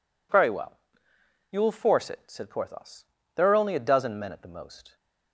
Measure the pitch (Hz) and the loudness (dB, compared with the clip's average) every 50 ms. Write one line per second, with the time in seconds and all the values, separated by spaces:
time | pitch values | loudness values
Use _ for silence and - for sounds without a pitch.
0 | _ _ _ _ _ _ - 196 170 123 101 87 - - _ _ _ _ _ _ | _ _ _ _ _ _ 4 4 4 4 0 -4 -8 -10 _ _ _ _ _ _
1 | _ _ _ _ _ _ _ _ _ _ - 196 214 226 214 - - 226 175 120 | _ _ _ _ _ _ _ _ _ _ -4 -2 -2 -2 -2 -2 2 2 2 2
2 | - - - _ _ _ - - 104 101 - 117 98 - - - - - - - | 2 -4 -14 _ _ _ -14 -14 -14 -10 -8 -8 -8 -8 -10 -20 -18 -20 -20 -20
3 | _ _ _ _ _ _ _ - 175 196 208 214 214 202 185 143 120 123 139 135 | _ _ _ _ _ _ _ 0 2 4 4 2 2 0 -4 -4 2 2 2 2
4 | 123 120 104 104 101 98 87 - - 90 85 82 - - - - - - _ _ | 2 -2 -6 -6 -8 -10 -12 -14 -16 -16 -14 -14 -16 -16 -18 -20 -20 -20 _ _
5 | _ _ _ _ _ _ | _ _ _ _ _ _